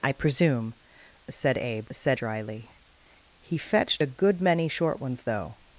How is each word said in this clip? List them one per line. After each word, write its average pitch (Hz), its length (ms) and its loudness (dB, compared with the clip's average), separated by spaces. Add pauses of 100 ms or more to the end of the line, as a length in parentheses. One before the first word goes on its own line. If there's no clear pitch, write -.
I 139 80 0
presume, 135 640 2 (540)
'said 135 280 0
Abe, 110 340 -4
said - 280 0
dryly, 110 560 -6 (720)
'he - 180 -4
fetched - 460 0
a 156 40 4
good 180 360 2
many 170 260 4
short 160 320 0
ones 127 240 -4
though.' 104 320 -4 (240)